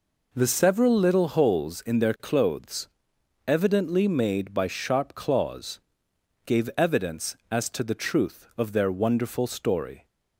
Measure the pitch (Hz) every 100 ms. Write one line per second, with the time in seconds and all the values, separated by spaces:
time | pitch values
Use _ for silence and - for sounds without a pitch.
0 | _ _ _ 123 123 - 180 196 247 226
1 | 180 185 170 160 131 87 76 87 - 117
2 | 110 110 - 147 101 67 - - - _
3 | _ _ _ _ - 156 190 202 170 175
4 | 202 156 110 98 98 101 95 - - 131
5 | 139 - - 131 73 64 - - _ _
6 | _ _ _ _ - 117 117 - 170 135
7 | 90 80 - - _ 117 - - 113 110
8 | - 165 95 - - - 110 104 98 92
9 | 110 120 120 - 123 - 120 87 64 67
10 | _ _ _